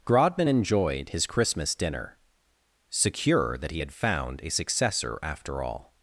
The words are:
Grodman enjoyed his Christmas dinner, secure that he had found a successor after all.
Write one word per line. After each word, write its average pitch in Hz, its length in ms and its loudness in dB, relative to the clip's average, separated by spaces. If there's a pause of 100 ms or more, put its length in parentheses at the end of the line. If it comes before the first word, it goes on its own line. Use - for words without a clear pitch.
Grodman 156 440 4
enjoyed 98 640 2
his 85 180 -2
Christmas - 480 0
dinner, 71 440 -4 (720)
secure 85 680 2
that 73 140 -6
he 82 100 -4
had 71 140 -4
found 69 500 -2
a 80 80 -8
successor - 720 -2
after 69 400 -6
all. 60 300 -8 (100)